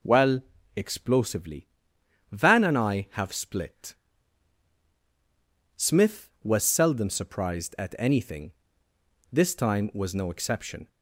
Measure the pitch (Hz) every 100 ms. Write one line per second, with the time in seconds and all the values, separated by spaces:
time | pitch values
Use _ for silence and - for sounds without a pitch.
0 | - 123 135 131 - _ _ - 101 -
1 | - 127 117 95 80 73 _ _ _ _
2 | _ _ _ 104 165 226 196 135 107 98
3 | 98 - 95 - - 98 80 _ - -
4 | _ _ _ _ _ _ _ _ _ _
5 | _ _ _ _ _ _ _ - - 170
6 | 214 - - _ 107 110 - - 165 127
7 | 101 - 98 - 92 85 82 - 95 -
8 | 127 139 - 76 76 _ _ _ _ _
9 | _ _ _ 135 175 - 117 101 104 101
10 | 92 95 92 85 - 113 - 80 80 _